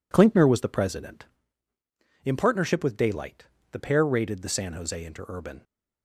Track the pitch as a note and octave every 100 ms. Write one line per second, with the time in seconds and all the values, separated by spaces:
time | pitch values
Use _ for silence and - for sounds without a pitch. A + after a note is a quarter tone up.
0 | _ - A3 G#3 C#3+ A#2+ - - F#2+ D#2
1 | - - - _ _ _ _ _ _ _
2 | _ _ C3+ C3+ G#3+ G#3 E3+ E3 C#3+ G#2
3 | A#2 F2 C2+ _ _ _ _ - - C#3+
4 | D#3 B2 A2 G2 F#2+ - F#2+ E2 E2 F2
5 | E2 D#2+ - F#2 D#2+ C2+ _ _ _ _